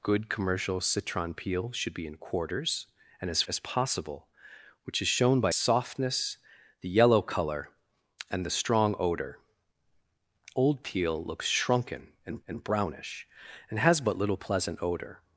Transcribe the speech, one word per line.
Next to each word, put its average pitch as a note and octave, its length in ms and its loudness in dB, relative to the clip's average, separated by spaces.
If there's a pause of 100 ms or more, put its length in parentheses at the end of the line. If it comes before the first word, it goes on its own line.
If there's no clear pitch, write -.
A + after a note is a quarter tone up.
Good G#2 260 0
commercial F#2 520 0
citron E2+ 540 -2
peel F#2+ 360 -4
should F2+ 220 -4
be E2 140 -6
in D#2 100 -10
quarters F2+ 720 -4 (340)
and F#2 80 -4
as E2+ 200 -2
as F2+ 100 -6
possible, E2+ 680 -4 (580)
which - 160 -6
is F#2+ 80 -2
shown B2+ 320 4
by F2+ 140 4
softness, - 840 0 (460)
the F2+ 80 -6
yellow A2 320 8
color, D2+ 480 -2 (600)
and F#2 160 -2
the E2+ 40 -4
strong G#2+ 500 2
odor. E2 400 -2 (1120)
Old C3+ 300 2
peel E2 400 -2
looks E2+ 220 -8
shrunken - 680 0 (140)
and A2 220 -8
and E2 180 -8
brownish - 600 -2 (420)
and A2 100 -4
has D#3 220 6
but G#2 160 0
little G2 220 0
pleasant F#2 440 -2
odor. F2 400 -4 (140)